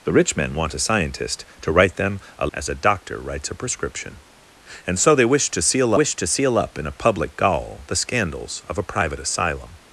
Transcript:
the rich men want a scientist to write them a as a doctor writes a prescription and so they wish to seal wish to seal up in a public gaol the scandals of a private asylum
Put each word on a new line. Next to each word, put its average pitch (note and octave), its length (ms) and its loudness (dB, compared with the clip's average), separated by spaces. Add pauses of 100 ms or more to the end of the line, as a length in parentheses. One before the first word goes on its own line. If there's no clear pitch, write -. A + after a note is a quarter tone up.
the E2 100 0
rich D#3+ 220 4
men C2+ 200 -2
want D#2+ 180 -2
a D2 60 -6
scientist - 640 -2 (160)
to - 100 -2
write F#2 240 6
them G2 240 -2 (200)
a C#2 140 0
as - 160 -6
a C#2+ 60 -4
doctor F2 440 0
writes C#2 300 -8
a - 60 -6
prescription - 640 -8 (640)
and F#2 140 -2
so D#3 160 6
they B2+ 100 6
wish C3+ 260 2
to F2 120 -2
seal B2 320 2
wish F#2 240 4
to F#2 120 -2
seal B2+ 300 2
up - 200 -2
in D2 80 -6
a C#2+ 60 -4
public F2+ 460 0
gaol C2 500 0
the - 80 -4
scandals D#2 720 -4
of E2+ 100 -6
a G2+ 60 -4
private D#2+ 380 -4
asylum D2 540 -4 (160)